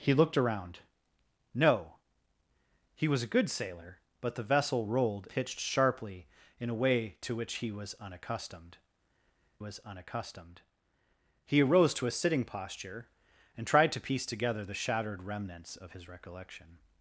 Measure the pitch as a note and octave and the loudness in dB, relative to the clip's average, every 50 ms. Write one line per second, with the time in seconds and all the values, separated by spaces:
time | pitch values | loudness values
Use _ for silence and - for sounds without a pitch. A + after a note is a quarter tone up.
0 | - C#3 C3+ C3+ D#3+ D#3 - D3 B2 A#2+ A2 G2+ F2+ F2+ F2+ - - _ _ _ | 4 6 6 6 6 6 6 2 2 2 0 -2 -6 -10 -14 -18 -20 _ _ _
1 | _ _ _ _ _ _ _ _ _ _ - A#2+ D#3 D#3 B2+ G2+ E2 D#2 - _ | _ _ _ _ _ _ _ _ _ _ 0 4 6 6 6 4 -2 -12 -18 _
2 | _ _ _ _ _ _ _ _ _ _ _ _ _ _ _ _ _ _ _ - | _ _ _ _ _ _ _ _ _ _ _ _ _ _ _ _ _ _ _ -2
3 | D#3 D#3 C#3+ B2 A#2+ G#2+ - B3 A3+ D3 - - A#2 F#2+ F2 E2+ E2 F2 F2 _ | 0 2 2 0 0 2 2 2 2 2 -2 -6 -6 -6 -8 -10 -14 -16 -18 _
4 | _ _ _ _ - A#2+ - - A2+ G2+ C#3 C#3+ - - C3+ A#2+ A2 G2+ A2+ C3 | _ _ _ _ -6 -4 -4 -4 0 2 2 2 4 2 -2 -2 0 0 0 2
5 | B2+ A2 G#2 G2+ F#2 - - C3+ B2+ - - - - - - C#3 C3+ C3 B2 - | 2 0 0 -4 -10 -4 -4 -4 -4 -4 -8 -8 -8 -2 2 4 4 4 2 -2
6 | A#2 G2+ F#2+ F2+ F2 _ _ _ - _ _ _ A#2+ A#2+ A#2 A2 B2+ C3 B2+ A#2+ | -10 -12 -12 -14 -18 _ _ _ -20 _ _ _ -6 -4 -2 2 4 4 4 4
7 | A2+ G#2 - _ - - A#2+ A2+ A#2 - - - B2 A2+ G2+ G#2 G#2 G2+ - - | 2 -4 -10 _ -8 -6 -4 -4 -4 -6 -6 -6 -6 -6 -6 -6 -8 -10 -12 -12
8 | G#2+ G2 F2+ F2+ - - A#2 A2 - - - E2 E2 F2 F2 _ _ _ _ _ | -12 -12 -12 -12 -8 -6 -6 -6 -6 -12 -14 -16 -16 -18 -20 _ _ _ _ _
9 | _ _ _ _ _ _ _ _ _ _ _ _ G#2 G#2 G2+ - - A2 G2 F#2 | _ _ _ _ _ _ _ _ _ _ _ _ -10 -10 -10 -12 -12 -12 -14 -14
10 | F2 - - A#2+ G#2+ - - F#2+ E2+ E2+ F2 - _ _ _ _ _ _ _ _ | -12 -6 -6 -6 -6 -6 -14 -16 -18 -18 -20 -20 _ _ _ _ _ _ _ _
11 | _ _ _ _ _ _ _ _ _ - C#3+ D3 C#3 B2+ D#3+ F#3 F3 D3 - - | _ _ _ _ _ _ _ _ _ 2 4 6 6 8 8 8 6 6 4 0
12 | C3 A#2+ - - - F3 D#3+ C#3 A2+ - - G2 F#2+ G2+ - - - F#2+ F#2+ A#2 | -4 -4 -2 0 0 2 2 2 0 -2 -6 -10 -8 -8 -10 -12 -12 -12 -12 -14
13 | B2 _ _ _ _ _ _ _ _ _ _ - A2+ - - D3+ D#3+ D#3 - C3 | -16 _ _ _ _ _ _ _ _ _ _ -10 -2 6 6 6 6 6 2 -4
14 | - - C#3 B2 - - A#2+ G#2+ A#2+ A#2+ A2+ G#2+ G2+ F#2+ G2+ - - - A#2 A2+ | -4 -2 -2 -2 -2 -6 -4 -2 0 0 0 -2 -6 -8 -8 -6 -2 -2 -2 0
15 | A2 G#2+ G#2 F#2+ F#2 G2 G#2 G#2 G2+ F#2 E2+ E2 E2+ - - - F#2 F2 - F#2 | -2 -4 -6 -6 -6 -6 -6 -4 -6 -6 -8 -12 -14 -16 -14 -14 -14 -14 -14 -16
16 | E2+ - F2+ F2+ - F2+ F2 F2+ F#2 - - - - E2+ E2+ E2+ _ _ _ _ | -14 -14 -16 -16 -14 -14 -12 -12 -14 -14 -16 -20 -20 -20 -20 -20 _ _ _ _